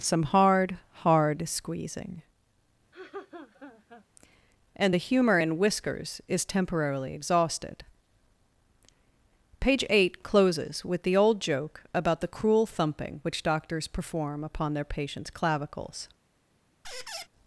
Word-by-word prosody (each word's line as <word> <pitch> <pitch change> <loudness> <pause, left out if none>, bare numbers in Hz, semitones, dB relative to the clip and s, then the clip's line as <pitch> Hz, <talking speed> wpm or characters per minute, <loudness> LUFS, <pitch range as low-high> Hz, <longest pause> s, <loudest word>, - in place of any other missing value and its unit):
Some 170 -2 +2
hard, 190 +2 +4
hard 160 -1 +2
squeezing, 170 +2 -7 2.5
and 195 -3 +3
the - - +5
humor 225 -1 +4
in 160 -1 +1
whiskers 200 -5 -1
is 185 -1 0
temporarily 155 -8 -2
exhausted. 165 +2 -1 1.8
Page 260 0 +3
eight 195 -3 +4
closes 180 -8 +2
with 180 -2 -4
the 185 0 +1
old 210 +2 +5
joke 155 -4 -4
about 170 -2 +1
the 175 - -4
cruel 220 +4 +2
thumping 150 -4 -4
which 165 +3 -4
doctors 155 -1 -2
perform 155 -5 -6
upon 155 0 -5
their 145 0 -3
patients' 145 -1 -8
clavicles. 155 -4 -4
170 Hz, 105 wpm, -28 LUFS, 155-190 Hz, 2.5 s, the